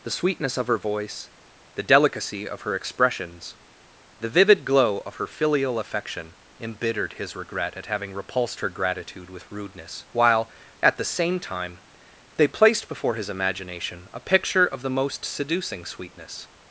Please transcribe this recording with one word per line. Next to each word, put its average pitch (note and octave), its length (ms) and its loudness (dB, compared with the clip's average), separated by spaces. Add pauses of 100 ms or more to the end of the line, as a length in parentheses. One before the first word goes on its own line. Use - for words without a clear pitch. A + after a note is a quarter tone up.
The A2+ 80 -6
sweetness F3 460 0
of B2 80 0
her A#2 140 2
voice, G#2 500 -4 (460)
the G#2 80 -4
delicacy B2 680 4
of - 140 -8
her G#2 100 -2
expressions, F#2 800 -2 (640)
the A2+ 100 -4
vivid E3+ 360 6
glow B2+ 400 4
of - 120 -10
her G2+ 100 -4
filial C3+ 500 0
affection, F2+ 560 -6 (260)
embittered A2 540 -2
his - 220 -8
regret F2+ 420 -4
at F#2+ 80 -10
having G2+ 280 -4
repulsed A2+ 480 -4
her G#2 80 -2
gratitude F#2 600 -4
with F#2 220 -14
rudeness, G2 600 -12
while, A#2 380 4 (320)
at - 160 4
the A2 80 -2
same F3 340 0
time, F2+ 420 -6 (560)
they D3+ 100 6
placed A3 400 6
before C3 260 -2
his G#2+ 160 -4
imagination F#2 840 -4
a - 80 -10
picture F#3 460 4
of C3 160 -6
the C3 80 -2
most C3+ 340 0
seducing C#3+ 600 -4
sweetness. - 600 -12 (240)